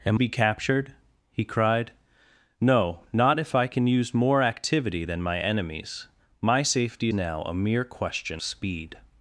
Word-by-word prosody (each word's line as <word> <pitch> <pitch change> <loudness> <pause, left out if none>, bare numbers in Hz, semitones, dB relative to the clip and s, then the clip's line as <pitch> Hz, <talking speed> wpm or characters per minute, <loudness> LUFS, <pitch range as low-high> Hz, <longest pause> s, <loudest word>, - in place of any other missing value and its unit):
"Am 110 +2 +3
be 120 +2 +3
captured?" 135 +4 +1 0.4
he 110 - -2
cried; 115 +2 +1 0.7
"no, 90 -9 +3
not 125 +7 +4
if 160 -3 -4
I 125 -1 +4
can 125 -1 0
use 125 -1 +1
more 135 +3 +4
activity 115 - 0
than 85 +1 -5
my 90 0 -2
enemies. 85 -6 -4 0.3
My 115 +5 +4
safety 120 -5 0
now 85 -6 -3
a 80 - -6
mere 110 +7 0
question 125 - -6
speed." 85 -5 -6
115 Hz, 150 wpm, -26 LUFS, 90-125 Hz, 0.7 s, not